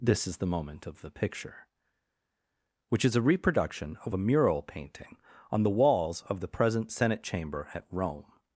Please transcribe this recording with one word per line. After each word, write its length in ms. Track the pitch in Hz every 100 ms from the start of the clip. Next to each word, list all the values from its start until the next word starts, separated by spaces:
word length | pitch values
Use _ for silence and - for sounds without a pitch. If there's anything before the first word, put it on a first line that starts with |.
This 220 | 120 104
is 120 | 95 87
the 100 | 92
moment 400 | 87 73 76 87
of 140 | 78
the 100 | -
picture, 560 | - 104 - - - - _ _ _ _ _ _ _ _ _ _ _ _
which 160 | 110
is 100 | 131
a 60 | 117
reproduction 760 | 120 185 190 151 78 - 76 - -
of 80 |
a 80 | 92
mural 400 | 101 147 120 73
painting 540 | - - 71 - - - _ - -
on 100 | 107
the 160 | 107 101
walls 460 | 143 104 80 85 -
of 100 | 98
the 60 | 90
present 440 | - 117 113 113
Senate 300 | - 117 110
Chamber 480 | - 92 80 73 76
at 100 | - _
Rome. 420 | 90 92 73 - _ _